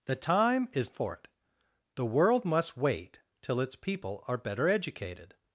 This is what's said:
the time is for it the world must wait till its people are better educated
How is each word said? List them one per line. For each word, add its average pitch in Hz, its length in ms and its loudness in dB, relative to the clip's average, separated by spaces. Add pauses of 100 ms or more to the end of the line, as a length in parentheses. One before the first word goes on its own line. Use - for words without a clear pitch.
the 131 100 -2
time 233 580 2
is 127 220 -2
for 95 260 -4
it - 120 -20 (680)
the 127 80 -2
world 175 400 4
must 165 320 0
wait 117 420 -2 (220)
till 123 180 0
its 131 160 -2
people 190 520 -6
are 123 100 -2
better 113 320 0
educated 139 680 -4 (200)